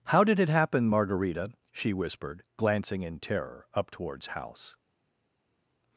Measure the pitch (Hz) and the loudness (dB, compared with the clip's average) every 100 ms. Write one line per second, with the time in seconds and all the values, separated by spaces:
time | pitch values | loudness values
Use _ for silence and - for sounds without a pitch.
0 | - 165 208 196 170 160 156 139 117 107 | 4 4 6 4 4 4 2 2 4 4
1 | 101 95 95 82 95 - _ - 113 95 | 2 0 0 -2 -6 -10 _ -4 -2 -2
2 | 80 - 71 87 _ - 110 104 - 95 | -4 -6 -12 -12 _ -2 2 2 -2 -6
3 | 87 80 - 101 64 62 - - 95 - | -6 -10 -4 -4 -4 -14 -6 -4 -4 -8
4 | 85 67 - - 57 55 - - _ _ | -8 -8 -10 -10 -12 -16 -20 -20 _ _
5 | _ _ _ _ _ _ _ _ _ | _ _ _ _ _ _ _ _ _